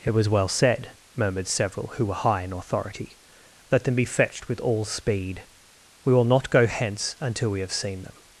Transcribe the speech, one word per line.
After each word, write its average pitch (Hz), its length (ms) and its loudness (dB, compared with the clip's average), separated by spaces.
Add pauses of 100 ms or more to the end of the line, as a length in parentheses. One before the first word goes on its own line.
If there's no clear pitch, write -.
"It 123 80 -2
was 107 160 4
well 101 200 2
said," 120 440 0 (240)
murmured 95 320 -2
several - 400 -2 (100)
who 120 100 0
were 98 80 -4
high 104 260 0
in 92 120 -8
authority, 98 640 -6 (540)
"let 131 120 4
them 127 120 0
be 123 100 2
fetched - 420 0
with 117 120 -6
all 110 240 0
speed; 95 600 -4 (600)
we 131 100 4
will 123 100 6
not 123 260 4
go 123 160 6
hence 104 540 -4
until 117 300 -2
we 98 100 -2
have 92 120 -6
seen 95 300 -6
them." - 140 -16 (240)